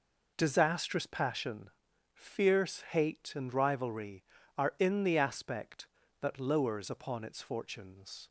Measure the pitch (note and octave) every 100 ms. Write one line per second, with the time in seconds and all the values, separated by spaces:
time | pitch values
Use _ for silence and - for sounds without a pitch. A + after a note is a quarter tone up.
0 | _ _ _ - D#3+ F3 D#3 E3+ - B2
1 | - - C3+ - C3 G#2+ G2+ _ _ _
2 | _ _ - - G3 F#3+ F#3 - - E3+
3 | D3+ - - D3 B2+ B2+ C#3 C#3 B2+ A2
4 | G#2 F#2+ _ - _ - C#3 - F#3 G3+
5 | G3 D#3+ C#3 - - A2+ - - - _
6 | _ _ C#3+ - C3 D3+ B2+ G#2+ F#2+ A#2+
7 | - A#2 A2 - - A#2 - - F#2+ F#2+
8 | G2 - -